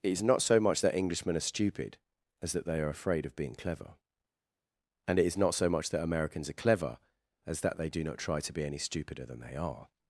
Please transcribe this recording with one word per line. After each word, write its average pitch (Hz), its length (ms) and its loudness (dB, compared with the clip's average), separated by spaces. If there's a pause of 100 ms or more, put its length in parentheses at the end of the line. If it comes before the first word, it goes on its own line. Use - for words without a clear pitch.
It 98 80 2
is 92 120 0
not 123 180 6
so 113 180 6
much 101 240 4
that - 140 4
Englishmen 90 420 0
are - 160 -2
stupid 98 460 -2 (420)
as - 120 -4
that 87 140 -2
they 80 140 0
are 76 80 0
afraid 76 380 0
of - 80 -10
being 69 200 -6
clever; - 400 -6 (1120)
and 92 100 4
it 85 80 6
is 85 100 0
not 95 200 4
so 90 120 2
much 82 220 0
that 80 140 -2
Americans 80 440 -2
are 73 120 -10
clever 85 380 2 (480)
as 82 160 -4
that - 160 -2
they 80 120 -2
do 82 140 -2
not 78 140 -6
try 78 220 -2
to - 120 -8
be 78 120 -4
any 71 140 -6
stupider 69 480 -8
than 58 140 -12
they 62 160 -12
are. 76 320 -6 (220)